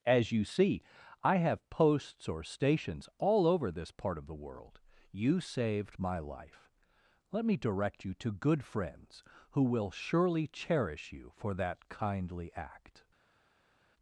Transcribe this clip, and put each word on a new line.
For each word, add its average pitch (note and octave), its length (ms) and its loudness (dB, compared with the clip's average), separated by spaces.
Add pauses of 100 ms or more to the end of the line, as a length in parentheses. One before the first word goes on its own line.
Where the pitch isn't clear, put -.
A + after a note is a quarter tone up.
"As A#2+ 260 6
you A2 120 2
see, E3+ 380 2 (420)
I F3 140 4
have D#3+ 320 0
posts - 580 2
or D#2+ 160 -4
stations C3+ 640 -2 (120)
all G3 260 4
over D#3+ 260 2
this D#2+ 200 -8
part F#2 260 -4
of C#2+ 80 -10
the D#2 80 -10
world. C2+ 460 -14 (320)
You B2 280 2
saved G#2+ 600 -4
my F#2 200 -2
life. D2 500 -12 (600)
Let A3+ 140 -2
me A3 120 4
direct G2+ 460 0
you F#2 120 -4
to - 160 -4
good C#3 320 0
friends, - 600 -6 (280)
who C#3 120 2
will A#2 280 0
surely E3 560 0
cherish G#2 680 -2
you B1+ 220 -16
for G2+ 180 -4
that F2+ 360 -4
kindly F2+ 680 -4
act." - 500 -14 (960)